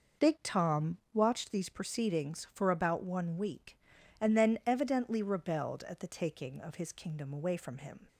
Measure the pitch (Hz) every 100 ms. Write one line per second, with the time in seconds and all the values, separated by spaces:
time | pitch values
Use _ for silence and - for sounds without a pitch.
0 | _ _ 302 311 - 196 170 151 156 170
1 | _ 214 214 247 - 202 180 - 190 -
2 | 226 165 143 165 - - 190 170 175 170
3 | 185 180 170 165 208 131 - - _ -
4 | - - 220 220 220 226 - 247 269 254
5 | 240 226 202 196 180 160 127 127 - 175
6 | 175 - 160 - 131 143 165 - 165 -
7 | 175 151 139 143 175 175 - 123 143 -
8 | -